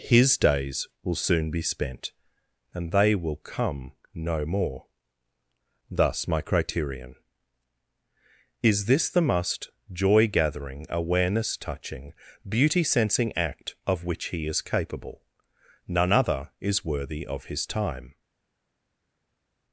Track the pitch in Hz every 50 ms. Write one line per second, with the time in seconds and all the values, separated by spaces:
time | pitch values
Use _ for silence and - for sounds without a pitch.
0 | - - 120 117 131 135 - - - 82 71 69 69 69 65 - - - _ _
1 | _ 90 85 - - - 87 82 80 78 76 85 82 - - - 73 65 64 -
2 | - - _ _ _ _ _ _ _ _ _ _ _ _ - 87 87 82 90 98
3 | 104 107 107 92 85 80 76 - _ - - - 123 95 73 69 64 67 - _
4 | _ _ _ 85 80 85 82 78 73 78 90 101 92 73 65 65 _ _ _ _
5 | _ _ _ _ _ _ _ _ _ _ _ _ _ _ _ _ _ _ 92 85
6 | 80 71 - - - - 82 78 - - 104 87 82 - - 85 76 69 67 64
7 | 64 64 65 _ _ _ _ _ _ _ _ _ _ _ _ _ _ _ _ _
8 | _ _ _ _ _ _ _ _ _ _ _ _ - 113 104 101 98 101 131 160
9 | - - - 180 170 139 95 87 87 - - - - - _ _ _ - 92 87
10 | 98 95 104 107 113 107 95 85 80 78 73 73 69 67 67 71 78 - - 85
11 | 85 82 87 90 90 92 101 113 110 - - - - - 73 - - - 71 65
12 | 67 71 - _ - - - _ _ 95 101 117 139 151 - 180 165 - - 127
13 | 110 104 - - 120 113 - 85 85 76 69 _ _ - - _ _ - 95 87
14 | 85 85 82 - - - - 82 78 76 76 - - - - 98 85 - - 67
15 | - - - _ _ _ _ _ _ _ _ _ _ _ - _ _ - 87 87
16 | 90 90 98 127 123 - 76 67 69 - _ _ - 101 - - - 82 73 71
17 | 69 69 76 76 - - 69 69 - - 78 - - - - 107 107 87 67 64
18 | 64 65 _ _ _ _ _ _ _ _ _ _ _ _ _ _ _ _ _ _
19 | _ _ _ _ _ _ _ _ _ _ _ _ _ _